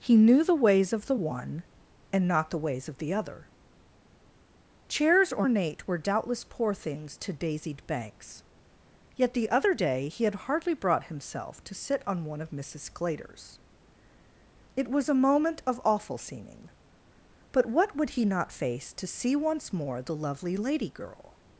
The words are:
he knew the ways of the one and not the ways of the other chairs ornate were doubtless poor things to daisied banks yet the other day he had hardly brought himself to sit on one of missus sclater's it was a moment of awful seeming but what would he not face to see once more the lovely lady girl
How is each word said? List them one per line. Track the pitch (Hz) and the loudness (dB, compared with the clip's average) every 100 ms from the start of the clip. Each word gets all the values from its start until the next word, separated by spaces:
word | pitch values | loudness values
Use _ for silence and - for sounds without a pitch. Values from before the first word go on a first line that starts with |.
he | - 226 | 8 8
knew | 220 262 | 10 8
the | 320 | 6
ways | 320 226 190 185 | 4 6 6 4
of | 226 | -2
the | - | -2
one | 254 160 123 131 147 - - - - - | -2 0 -4 -8 -10 -12 -20 -20 -20 -2
and | 196 180 | 0 4
not | 165 156 | 2 0
the | 165 | -2
ways | 151 131 143 | -2 -4 -8
of | 139 | -8
the | 151 | -4
other | 196 156 - - _ _ _ _ _ _ _ _ _ _ _ _ _ _ | -4 -4 -12 -18 _ _ _ _ _ _ _ _ _ _ _ _ _ _
chairs | - 302 359 381 | 0 4 6 4
ornate | - 277 220 170 - - | 2 2 2 0 -4 -4
were | 175 | -2
doubtless | 202 202 - 240 - | 0 -2 -2 -6 -8
poor | - 220 196 | -2 -2 -2
things | 165 143 151 - | -6 -8 -12 -10
to | - | -10
daisied | 151 165 151 160 143 - | -4 -4 -4 -6 -10 -6
banks | 143 107 - - - _ _ _ _ _ _ _ - | -6 -6 -14 -20 -20 _ _ _ _ _ _ _ -2
yet | 247 | 0
the | 247 220 | 0 2
other | 247 403 | 2 2
day | 277 165 131 139 | 2 0 0 -4
he | - 220 | 0 -2
had | 196 | 0
hardly | - 311 349 | -4 -2 -2
brought | 311 190 151 - | -2 2 0 0
himself | 147 - 131 - - | -10 -8 -10 -10 -14
to | - | -16
sit | 190 - 277 - | -14 -4 -4 -2
on | 185 156 | -4 -4
one | 151 | -8
of | 160 | -8
missus | 139 139 147 - | -8 -10 -12 -14
sclater's | - 170 151 - - - - _ _ _ _ - - - _ - - - - | -6 -4 -4 -10 -18 -20 -20 _ _ _ _ -20 -20 -20 _ -20 -20 -8 -4
it | 247 | 0
was | 277 277 | 0 2
a | 269 | 4
moment | 269 294 320 320 - | 4 4 2 -2 -4
of | 240 - | 0 0
awful | 214 - 117 | 0 -2 -10
seeming | - 127 - 104 - - - _ _ - _ _ _ | -10 -14 -14 -18 -20 -20 -20 _ _ -20 _ _ _
but | 262 233 | 0 2
what | 254 403 285 | 2 0 0
would | 302 | -2
he | - 214 | 2 0
not | 185 - | 0 -4
face | - - 139 - | -4 -4 -4 -8
to | - 180 | -12 -10
see | - 247 | -4 -2
once | 285 311 320 - | 0 0 -4 -4
more | 175 143 127 | -4 -4 -6
the | 127 151 | -6 -4
lovely | 151 139 175 190 | -4 -4 -4 -2
lady | 233 302 175 | -2 -2 -4
girl | - 92 - - - - | -8 -14 -14 -20 -20 -20